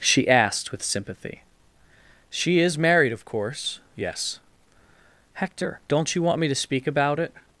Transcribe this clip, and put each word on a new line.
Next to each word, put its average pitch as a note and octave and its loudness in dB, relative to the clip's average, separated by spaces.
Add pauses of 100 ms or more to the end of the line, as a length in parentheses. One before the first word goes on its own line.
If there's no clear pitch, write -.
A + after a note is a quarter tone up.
she - 4
asked, A#2 2
with - -12
sympathy, - -8 (840)
"She F3 2
is E3 2
married, D#3+ 4
of A2 -10
course?" - -6 (160)
"Yes." - -6 (960)
"Hector, - -6
don't D3 0
you F3+ 0
want E3 0
me D#3+ 0
to C#3 0
speak C3+ -4
about D3 0
it?" E3 -6 (260)